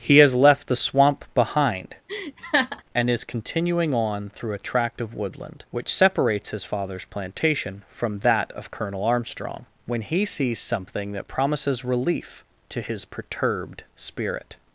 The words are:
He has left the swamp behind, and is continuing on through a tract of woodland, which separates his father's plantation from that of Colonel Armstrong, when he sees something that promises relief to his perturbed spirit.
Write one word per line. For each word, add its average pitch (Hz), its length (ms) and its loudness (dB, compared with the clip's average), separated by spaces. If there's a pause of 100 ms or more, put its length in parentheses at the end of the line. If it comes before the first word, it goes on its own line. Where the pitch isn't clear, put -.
He 143 140 8
has 143 160 10
left 139 340 6
the 127 80 0
swamp 135 500 2 (100)
behind, 117 580 2 (1000)
and 120 160 2
is 120 140 0
continuing 170 680 0
on 107 440 0
through 110 160 -4
a 101 80 -4
tract 120 420 -2
of 113 140 -6
woodland, - 560 -6
which - 200 -4
separates 131 600 2
his 104 120 -4
father's 95 420 -6
plantation 101 840 -4
from 104 300 -4
that 113 360 2
of - 140 -10
Colonel 98 340 -4
Armstrong, 117 600 -2 (220)
when 117 140 -2
he 175 220 -2
sees 127 360 0
something 101 520 -4
that 101 140 -6
promises 139 580 -2
relief 127 600 -2 (260)
to 120 120 -6
his 107 220 -6
perturbed - 760 -6 (140)
spirit. - 600 -6 (160)